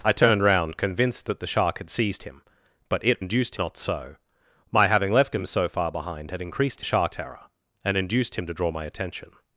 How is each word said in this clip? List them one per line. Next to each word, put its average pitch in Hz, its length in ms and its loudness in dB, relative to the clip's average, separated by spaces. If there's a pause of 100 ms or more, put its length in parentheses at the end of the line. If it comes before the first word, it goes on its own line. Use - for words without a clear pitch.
I 107 100 4
turned 110 300 4
round, 90 340 2
convinced 104 500 -2
that 104 120 -4
the 90 80 -8
shark 87 300 0
had 82 120 -12
seized 104 340 -2
him, 69 180 -14 (480)
but - 160 -2
it 120 180 2
induced 110 380 -2
not 87 200 -4
so; 71 400 -6 (520)
my 104 200 4
having 98 240 4
left 135 200 4
him 95 120 -2
so 90 240 0
far 82 240 -2
behind 78 380 -8
had 90 100 -6
increased 127 420 -4
shark 90 300 0
terror, - 300 -10 (440)
and 98 140 2
induced 110 380 0
him 90 100 -4
to 82 80 -6
draw 85 160 0
my 78 160 -6
attention. - 460 -8 (240)